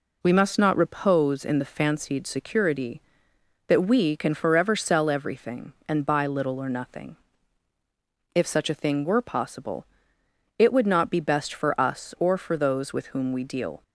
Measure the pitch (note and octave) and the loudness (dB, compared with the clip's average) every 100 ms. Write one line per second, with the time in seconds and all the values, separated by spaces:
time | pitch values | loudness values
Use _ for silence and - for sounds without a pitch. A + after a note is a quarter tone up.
0 | _ _ F3+ F#3 G3 - G3+ - E3 - | _ _ 4 4 4 4 2 4 0 0
1 | G3+ F3 C#3+ C#3 - C#3+ C#3+ - D3+ D3+ | 2 4 4 -2 -2 -2 -2 -2 -2 -2
2 | - C#3 - C3 - A3 F#3+ C#3+ B2 D#3 | -4 -6 -4 -8 -4 0 0 -2 -6 -10
3 | _ _ _ _ _ _ _ E3+ F#3 B3+ | _ _ _ _ _ _ _ 2 4 4
4 | D#3+ D3+ D#3 D3+ E3 D#3+ F#3+ G#3+ - E3 | 2 0 -2 0 2 2 2 -2 2 2
5 | D#3 C#3+ D3 C3+ - A#2+ - _ - D3+ | 2 0 -4 -10 -10 -12 -14 _ -4 -2
6 | C#3+ D3 C#3+ C#3 C3 C3 C3+ B2 B2+ - | 0 0 0 -2 -4 -4 -4 -6 -8 -12
7 | C3+ - _ _ _ _ _ _ _ _ | -16 -18 _ _ _ _ _ _ _ _
8 | _ _ _ F3 E3 D#3 - D3+ D3+ C#3+ | _ _ _ 0 2 0 -2 -4 -2 -2
9 | D3 A3 - B2+ B2 - A2 D2 - _ | 0 -2 -2 -6 -6 -8 -10 -10 -12 _
10 | _ _ _ _ _ - A3+ B3+ G3+ F3 | _ _ _ _ _ 2 2 4 2 2
11 | - F3 D#3 D3 - - D3+ - C3 C3+ | 2 -2 0 -2 -2 -4 -2 0 0 -2
12 | - - F3 F#3 - D#3+ C#3+ C3 C#3 C3 | -16 -2 0 0 -2 -2 0 -2 -4 -8
13 | - C#3 C3 B2+ C3 C3 F#2 D2+ _ | -6 -6 -4 -4 -6 -6 -6 -10 _